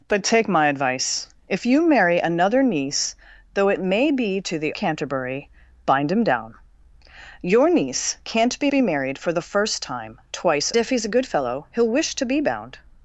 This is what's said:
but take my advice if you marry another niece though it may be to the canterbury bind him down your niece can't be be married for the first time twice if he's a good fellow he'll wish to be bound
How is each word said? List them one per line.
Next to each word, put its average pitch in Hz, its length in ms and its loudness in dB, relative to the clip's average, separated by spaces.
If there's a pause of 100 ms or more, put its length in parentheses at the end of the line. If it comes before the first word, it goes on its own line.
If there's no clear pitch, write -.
but 202 160 0
take 226 240 2
my 160 200 4
advice 135 600 -2 (200)
if - 160 -4
you 285 240 2
marry 190 300 4
another 180 460 2
niece 143 520 -2 (380)
though 196 160 2
it 196 100 0
may 196 300 0
be 220 320 -2
to 175 160 -6
the 151 180 -4
canterbury 139 760 -4 (380)
bind 143 240 2
him 226 120 2
down 117 300 0 (880)
your 240 300 4
niece 151 520 -2
can't 233 360 0
be 285 120 2
be 277 120 2
married 139 380 0
for 175 140 -4
the 160 100 -2
first - 400 -2
time 117 380 -10 (100)
twice 147 460 0
if 233 120 0
he's 240 160 -2
a 220 40 -6
good 240 180 0
fellow 135 480 -4
he'll 233 140 2
wish 269 260 -2
to - 100 -4
be 262 160 0
bound 123 380 -6 (260)